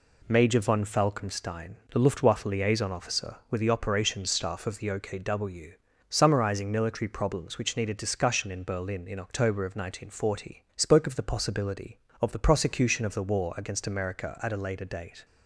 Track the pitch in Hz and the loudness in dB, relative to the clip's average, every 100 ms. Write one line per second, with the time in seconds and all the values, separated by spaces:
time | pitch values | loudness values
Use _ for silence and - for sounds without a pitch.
0 | _ _ - 113 120 120 104 107 101 113 | _ _ 2 6 6 4 4 2 2 2
1 | 101 - 98 - 92 85 87 104 _ - | 0 0 -8 -8 -8 -10 -12 -18 _ 4
2 | 135 - 123 104 107 98 98 110 98 87 | 4 6 4 4 0 0 2 2 0 -6
3 | - - - - _ 113 110 113 - 101 | -4 -6 -6 -14 _ 0 2 2 2 2
4 | 107 101 92 - 90 85 - 101 104 98 | 0 -2 -4 -2 -4 -4 -6 -4 -4 -4
5 | - 95 95 104 101 87 78 - _ _ | -6 -8 -4 -2 -4 -8 -16 -20 _ _
6 | _ - 156 143 107 101 101 110 113 - | _ 4 6 6 2 0 0 0 0 -2
7 | 110 - 101 95 78 - - - 110 104 | -6 -4 -4 -4 -8 -6 -4 -2 -4 -4
8 | - - 131 - 101 92 90 90 92 98 | -6 0 0 0 -4 -8 -6 -4 -4 -6
9 | 90 98 90 - 117 101 95 104 90 - | -6 -10 -8 2 2 2 -4 -4 -8 -8
10 | 101 - 110 101 - - _ - - 156 | -14 -2 -2 -2 -8 -18 _ -6 6 6
11 | - - 107 110 - 107 101 95 - - | 6 -4 -4 -2 -2 -2 -4 -6 -10 -16
12 | _ _ 120 - - 151 139 - 120 - | _ _ -2 2 4 6 4 2 2 2
13 | 107 101 95 104 87 - 101 101 - 98 | -2 -2 -2 0 -2 -4 -6 -6 -4 -4
14 | 92 92 78 - 117 104 98 95 95 90 | -4 -4 -8 -6 -6 -4 -4 -6 -8 -8
15 | 87 - - _ | -10 -18 -20 _